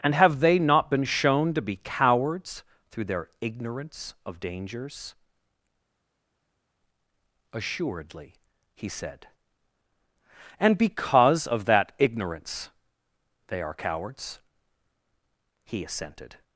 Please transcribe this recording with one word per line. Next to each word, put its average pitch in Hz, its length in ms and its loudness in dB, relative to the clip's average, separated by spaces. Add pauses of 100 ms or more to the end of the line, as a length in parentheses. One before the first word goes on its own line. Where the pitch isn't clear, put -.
And 147 120 0
have 160 240 4
they 170 200 4
not 151 300 4
been 139 140 2
shown 147 500 2
to 151 80 -2
be 101 220 -6
cowards 135 800 0 (260)
through 110 160 -6
their 90 240 -4 (100)
ignorance 120 760 -8 (100)
of 87 140 -10
dangers? 98 760 -10 (2500)
Assuredly, 90 840 -8 (380)
he - 140 -10
said. - 400 -12 (1300)
And 208 180 4
because 151 680 4
of 113 180 -2
that 104 320 4
ignorance 104 720 -2 (760)
they 92 120 -6
are 80 140 -6
cowards? 90 680 -8 (1300)
He 98 180 -8
assented. - 540 -14 (180)